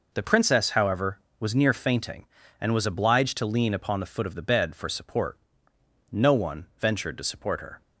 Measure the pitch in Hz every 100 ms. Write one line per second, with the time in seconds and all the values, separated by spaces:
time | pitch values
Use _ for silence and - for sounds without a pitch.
0 | _ - - 220 226 123 - 117 101 92
1 | 95 98 _ _ 107 120 143 - 131 120
2 | - - - _ - _ 107 113 104 90
3 | 110 123 135 - 110 117 117 98 - 98
4 | 92 - 98 82 82 120 82 - 80 -
5 | - 120 85 - _ _ _ _ _ _
6 | _ 101 139 131 85 73 - _ 110 104
7 | 82 65 - - 104 82 - - _ _